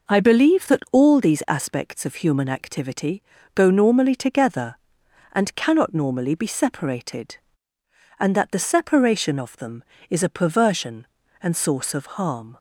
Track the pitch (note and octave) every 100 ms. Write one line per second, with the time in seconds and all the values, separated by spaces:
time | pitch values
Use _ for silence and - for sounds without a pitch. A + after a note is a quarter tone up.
0 | - G3+ A3 A#3 C#4+ F#4 - C#4+ - B3+
1 | C#4+ D4 F3 D3+ - C#3+ - C#3+ C#3 -
2 | C#3+ - E3 C#3 C3+ C3 - - C3 -
3 | D3+ F#3+ _ _ _ - F#3+ F#3+ G#3+ B3
4 | C4 B3+ C4+ C#4 C4 - A#2 - _ _
5 | _ _ _ - G3+ - - D#4+ - E3
6 | C#3 B2+ B2+ D#3+ A3+ - C4+ - D3 A#2+
7 | - B2 A2+ - _ _ _ _ _ _
8 | _ _ G3 G3 - F#3 - E4+ - D4
9 | B3 A3 - C#3 B2 - A#2 A#2 _ _
10 | _ E3+ F3+ - F3 A3+ A3+ F3+ B2 A2+
11 | - _ _ _ F3+ E3 - C3+ - D3
12 | - - F3+ A#2+ A2+ A#2+